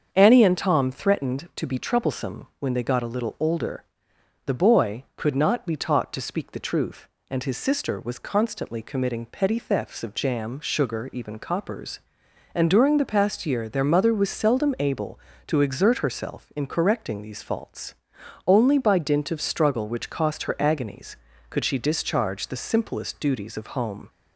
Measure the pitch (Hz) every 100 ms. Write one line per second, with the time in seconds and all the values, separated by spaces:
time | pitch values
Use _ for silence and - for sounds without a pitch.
0 | _ 190 202 247 202 180 196 156 131 -
1 | 196 202 131 135 170 - 135 127 - 240
2 | 165 - 101 92 - _ 135 123 120 127
3 | 117 123 117 - 156 165 120 - _ _
4 | _ _ _ _ - 123 190 220 110 113
5 | - - 151 131 156 233 - 156 - 143
6 | - - - - - - - 165 113 -
7 | - _ _ 131 135 123 - 294 - 98
8 | 117 123 - 202 226 - - 117 - 135
9 | 127 117 117 - 196 226 - 180 110 -
10 | 110 - 135 120 110 135 - - 127 110
11 | 123 127 113 107 - 185 - 107 113 -
12 | _ _ _ _ _ - 170 196 277 302
13 | 277 214 202 - 160 120 110 135 143 170
14 | 220 220 196 - 214 254 294 - 143 127
15 | 104 - - - - 147 143 135 202 247
16 | 135 - - - _ - 139 - 175 233
17 | - 101 107 104 - 85 - - - _
18 | _ _ - - - 202 254 285 226 190
19 | 147 147 143 156 - - 151 123 107 117
20 | - - 156 - - - 147 156 113 -
21 | - - _ - - 147 - 131 147 160
22 | - 147 101 98 - 123 - 226 220 117
23 | 110 - 147 127 101 - - 135 113 104
24 | 107 _ _